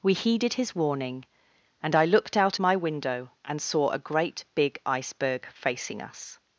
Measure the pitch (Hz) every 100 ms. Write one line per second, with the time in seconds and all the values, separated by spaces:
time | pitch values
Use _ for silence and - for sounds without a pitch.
0 | 196 190 226 233 240 - 247 175 151 139
1 | 127 127 131 _ _ _ _ _ 156 156
2 | 165 202 - 214 196 - 185 190 165 151
3 | 135 123 127 _ 139 151 - 156 143 139
4 | - 151 170 - - - 143 - - 131
5 | - - 135 127 - - 131 123 - 110
6 | - - - - _